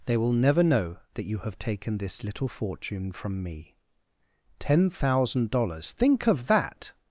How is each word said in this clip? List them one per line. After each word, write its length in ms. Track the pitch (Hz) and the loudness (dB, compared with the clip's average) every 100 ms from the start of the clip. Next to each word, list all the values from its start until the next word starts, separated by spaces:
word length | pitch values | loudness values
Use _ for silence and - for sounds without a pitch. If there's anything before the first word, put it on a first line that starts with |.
They 120 | - 117 | 0 0
will 160 | 120 | 2
never 300 | 120 131 151 | 4 4 4
know 340 | 175 123 87 85 _ | 4 4 0 -8 _
that 120 | - | -10
you 140 | 95 107 | -6 -4
have 180 | 117 - | -6 -6
taken 380 | - 104 - 104 | -4 -4 -4 -4
this 260 | 98 - | -2 -2
little 240 | 104 - 131 | -4 -4 -6
fortune 640 | - 101 87 - 98 95 | -4 -6 -6 -8 -6 -6
from 320 | 92 104 95 | -6 -6 -6
me. 320 | 90 78 78 _ _ _ _ _ _ _ _ _ | -6 -10 -14 _ _ _ _ _ _ _ _ _
Ten 300 | - 151 185 | 2 4 2
thousand 640 | - 139 131 127 127 110 | 2 2 2 2 2 0
dollars! 400 | 127 107 80 - | 0 0 0 -2
Think 360 | - 269 277 233 | 2 2 4 2
of 200 | 143 127 | 0 2
that!" 460 | 208 113 - - _ _ | 0 0 -8 -12 _ _